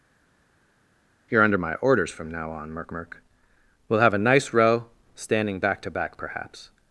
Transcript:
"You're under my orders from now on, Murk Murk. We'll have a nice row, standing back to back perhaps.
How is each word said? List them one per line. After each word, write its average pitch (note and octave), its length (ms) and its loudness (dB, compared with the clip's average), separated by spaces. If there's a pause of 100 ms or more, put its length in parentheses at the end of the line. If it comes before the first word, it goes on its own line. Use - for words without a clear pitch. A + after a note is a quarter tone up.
(1300)
"You're A2 140 4
under G2+ 160 4
my E2 160 -4
orders A2+ 340 0
from D#2+ 220 -12
now D#2+ 180 -8
on, D#2 220 -12
Murk D#2+ 200 -12
Murk. E2+ 320 -12 (680)
We'll G#2+ 100 2
have A2+ 140 6
a G2+ 40 -2
nice B2+ 360 2
row, A#2 320 4 (280)
standing G#2+ 460 -4
back G2 220 -2
to G2 80 -10
back D#2+ 280 -6
perhaps. - 540 -12 (200)